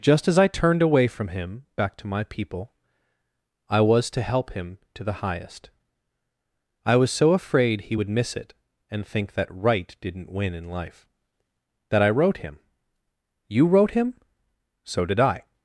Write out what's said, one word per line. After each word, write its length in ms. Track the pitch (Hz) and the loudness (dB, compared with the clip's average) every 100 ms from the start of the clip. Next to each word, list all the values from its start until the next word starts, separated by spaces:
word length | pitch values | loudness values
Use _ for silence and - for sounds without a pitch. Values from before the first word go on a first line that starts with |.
Just 260 | - 151 - | 4 4 4
as 120 | 170 | 2
I 80 | 190 | 2
turned 340 | - 170 170 | 2 0 2
away 260 | 165 143 123 | 4 4 2
from 200 | - 98 | -2 -8
him, 400 | 92 87 113 _ | -6 -10 -12 _
back 200 | - 98 - | -6 -6 -6
to 100 | 104 | -6
my 160 | 98 | -6
people, 500 | 107 - 101 90 104 _ _ _ _ _ _ _ _ _ _ | -6 -8 -8 -8 -12 _ _ _ _ _ _ _ _ _ _
I 120 | 107 | 2
was 280 | 107 117 120 | 6 4 2
to 120 | - | -6
help 300 | 104 127 123 | -2 -2 -4
him 260 | 98 87 90 _ | -10 -12 -14 _
to 80 | - | -10
the 180 | 98 98 | -8 -6
highest. 480 | 98 87 85 - - _ _ _ _ _ _ _ _ _ _ _ | -6 -6 -10 -20 -20 _ _ _ _ _ _ _ _ _ _ _
I 120 | 107 | 2
was 160 | 123 127 | 2 2
so 220 | - 156 | 4 4
afraid 480 | 185 - 139 120 110 | 4 2 2 2 -2
he 140 | - | -4
would 160 | 110 101 | -4 -2
miss 280 | 110 117 - | -2 -4 -8
it 180 | - _ _ _ _ | -14 _ _ _ _
and 160 | 107 | -10
think 280 | 101 110 101 | -6 -6 -4
that 200 | - 92 | -6 -6
Right 420 | 92 110 110 87 - | -2 0 0 -4 -10
didn't 320 | 101 92 - | -10 -10 -10
win 240 | 95 101 | -6 -6
in 100 | 85 | -6
Life, 440 | 85 87 85 - _ _ _ _ _ _ _ _ _ | -8 -8 -10 -14 _ _ _ _ _ _ _ _ _
that 140 | 107 | 2
I 80 | 104 | 2
wrote 280 | 110 180 - | 2 0 -2
him" 220 | 76 73 _ _ _ _ _ _ _ _ _ | -10 -16 _ _ _ _ _ _ _ _ _
"You 180 | 107 170 | 2 4
wrote 260 | 190 208 | 4 4
him? 280 | 233 240 - _ _ _ _ _ _ | 0 -2 -6 _ _ _ _ _ _
So 220 | - - 90 | -8 -4 -2
did 120 | 98 | 2
I" 280 | 131 87 _ _ | 2 0 _ _